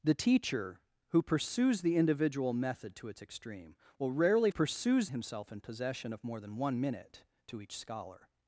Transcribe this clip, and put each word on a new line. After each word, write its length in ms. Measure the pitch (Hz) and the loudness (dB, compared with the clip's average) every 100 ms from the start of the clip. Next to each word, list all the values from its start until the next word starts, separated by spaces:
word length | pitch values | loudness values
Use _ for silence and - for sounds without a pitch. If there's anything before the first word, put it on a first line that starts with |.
The 120 | 151 | 4
teacher 640 | 147 240 254 - 123 95 90 _ _ _ | 4 6 4 4 -4 -4 -10 _ _ _
who 100 | 165 | 2
pursues 600 | - 156 - - 262 214 | 4 0 0 2 2 2
the 160 | 170 170 | 2 4
individual 560 | 160 143 156 139 127 | 4 4 0 0 -2
method 420 | 120 131 127 104 | 0 -2 -4 -10
to 140 | - 117 | -12 -12
its 120 | 98 | -12
extreme, 540 | 107 - 117 101 80 - _ _ | -14 -12 -12 -12 -14 -20 _ _
will 140 | 131 | -2
rarely 360 | 135 170 226 220 | 4 4 6 4
pursues 600 | - 151 - 240 262 196 | 2 0 2 2 2 2
himself 420 | 127 - 110 104 | -4 -6 -10 -10
in 80 | 104 | -12
possession 520 | - 113 127 127 117 | -12 -6 -6 -4 -8
of 100 | 110 | -8
more 180 | 117 113 | -8 -8
than 160 | 104 107 | -8 -4
one 240 | 139 123 | -2 0
minute 420 | 139 107 - - _ _ - | -2 -4 -12 -20 _ _ -14
to 140 | 113 | -12
each 160 | 101 - | -10 -14
scholar. 520 | - 110 92 90 _ _ | -10 -10 -10 -16 _ _